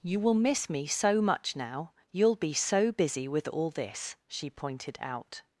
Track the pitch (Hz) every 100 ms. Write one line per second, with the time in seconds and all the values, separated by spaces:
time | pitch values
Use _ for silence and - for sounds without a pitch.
0 | 175 202 220 220 240 277 - 147 147 -
1 | 208 214 202 - - 139 117 131 165 _
2 | _ 180 220 226 160 143 - 196 226 220
3 | 156 - 135 151 - - 160 151 104 -
4 | - - _ - 143 - 139 131 - -
5 | 131 123 - - _ _